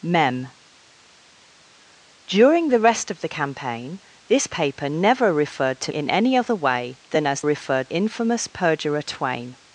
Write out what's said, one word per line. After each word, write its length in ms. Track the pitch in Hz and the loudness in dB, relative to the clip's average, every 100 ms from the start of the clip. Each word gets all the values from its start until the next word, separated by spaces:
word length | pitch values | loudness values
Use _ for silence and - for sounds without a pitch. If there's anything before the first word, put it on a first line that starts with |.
Mem. 440 | 165 175 139 127 127 - _ _ _ _ _ _ _ _ _ _ _ _ - - - _ - | 2 2 2 0 -10 -16 _ _ _ _ _ _ _ _ _ _ _ _ -20 -20 -20 _ -2
During 420 | 190 254 339 330 | 6 6 6 4
the 100 | 240 | 4
rest 300 | 226 226 - | 4 2 -6
of 120 | 185 | -6
the 80 | 160 | -6
campaign 760 | 156 139 135 135 117 127 190 - - _ | -4 -6 -4 -8 -8 -10 -14 -16 -20 _
this 220 | 262 - | 0 0
paper 400 | - 147 - 143 | -2 -2 -2 -4
never 440 | 151 202 254 226 | 2 2 4 2
referred 480 | 151 147 - 135 131 | 2 -2 0 -2 -2
to 100 | - | -6
in 220 | 151 143 | -4 -2
any 280 | 175 240 254 | 0 2 2
other 180 | 233 | 0
way 440 | 214 139 123 123 131 _ | 0 0 -2 -6 -12 _
than 140 | 156 | -2
as 180 | 147 139 | 0 0
"referred 480 | 147 147 - 131 131 | 0 -2 0 -2 0
infamous 560 | 165 214 - 226 233 - | -2 -2 -2 -2 -2 -4
perjurer 540 | - 175 156 151 147 | -2 0 0 -2 -4
Twain." 560 | - - 135 123 123 127 _ | -6 -6 -4 -4 -10 -16 _